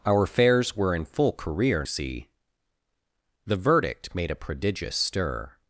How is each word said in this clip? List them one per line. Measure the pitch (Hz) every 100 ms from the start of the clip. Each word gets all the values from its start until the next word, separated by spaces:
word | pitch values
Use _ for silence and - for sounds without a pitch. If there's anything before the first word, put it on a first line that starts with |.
Our | - 101
affairs | 95 - 123 123 120
were | 107 95
in | 87
full | 78 - 143
career | - 82 78 131 85 69
see. | - 67 62 - _ _ _ _ _ _ _ _ _ _ _ -
The | 101
verdict | 107 165 80 58 -
made | 90 85
a | 76
prodigious | - 71 98 95 - -
stir. | - 98 82 58 - _